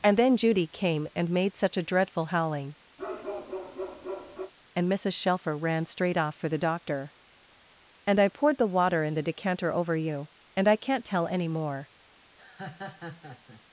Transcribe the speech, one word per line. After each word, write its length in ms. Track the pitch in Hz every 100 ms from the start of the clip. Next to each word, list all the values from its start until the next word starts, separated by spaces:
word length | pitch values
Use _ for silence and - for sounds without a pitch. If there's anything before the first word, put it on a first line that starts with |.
And 140 | 208 208
then 200 | 254 247
Judy 280 | 226 190
came 420 | 165 - 185 156 151
and 140 | - 170
made 260 | 180 190
such 220 | - 196 -
a 60 |
dreadful 440 | 165 185 190 -
howling, 520 | 160 170 160 147 139 147 - - - - 185 202 180 185 - - 190 - 185 190 - - 190 - -
and 140 | 180 175
Missus 260 | 196 202
Shelfer 420 | - 185 180 165 151
ran 280 | 165 160
straight 320 | 165 - 180 175
off 200 | 151 -
for 120 | 160
the 100 | 151
doctor, 540 | 165 170 - 139 143 - - - - - - - - - -
and 140 | 202
I 80 | 196
poured 300 | - 294 285
the 80 | 220
water 360 | 180 180 170
in 120 | 151
the 80 | 156
decanter 500 | 151 160 196 185 170
over 260 | 165 170 160
you, 320 | 160 147 151 - -
and 120 | - 196
I 80 |
can't 300 | 214 - 269
tell 220 | - 185 170
any 200 | 180 170
more." 440 | 160 156 139 139 - - - - - - - 190 - 196 - 170 165 151 127 - 110 -